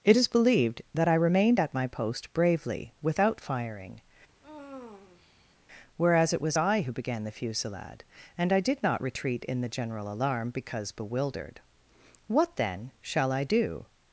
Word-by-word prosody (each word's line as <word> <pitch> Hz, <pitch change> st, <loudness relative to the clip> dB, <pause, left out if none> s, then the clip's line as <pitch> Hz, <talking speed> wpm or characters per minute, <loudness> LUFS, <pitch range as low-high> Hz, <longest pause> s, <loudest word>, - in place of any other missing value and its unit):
It 215 Hz, +3 st, +8 dB
is 250 Hz, -1 st, +6 dB
believed 230 Hz, -, +4 dB
that 165 Hz, +1 st, +2 dB
I 165 Hz, -, +6 dB
remained 185 Hz, +8 st, +5 dB
at 150 Hz, -5 st, 0 dB
my 130 Hz, -1 st, -1 dB
post 115 Hz, 0 st, -6 dB
bravely, 165 Hz, -9 st, 0 dB
without 195 Hz, +8 st, +2 dB
firing, 115 Hz, -6 st, -7 dB, 2.0 s
whereas 165 Hz, -1 st, +4 dB
it -, -, 0 dB
was 155 Hz, +2 st, -1 dB
I 195 Hz, +6 st, +3 dB
who 130 Hz, -, -5 dB
began 120 Hz, -2 st, -5 dB
the 110 Hz, -, -7 dB
fusillade, 110 Hz, -4 st, -6 dB, 0.3 s
and 175 Hz, +2 st, 0 dB
I 195 Hz, -, +5 dB
did 270 Hz, +7 st, -1 dB
not -, -, +1 dB
retreat 125 Hz, -1 st, -4 dB
in 130 Hz, -1 st, -3 dB
the 120 Hz, -, -3 dB
general 110 Hz, -4 st, -6 dB
alarm 120 Hz, +1 st, -2 dB
because 115 Hz, -5 st, -6 dB
bewildered. 125 Hz, +6 st, -6 dB, 0.7 s
What, 330 Hz, +8 st, +2 dB
then, 100 Hz, +8 st, -3 dB
shall 130 Hz, 0 st, 0 dB
I 135 Hz, +1 st, -1 dB
do? 225 Hz, +9 st, 0 dB
130 Hz, 155 wpm, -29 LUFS, 115-175 Hz, 2.0 s, It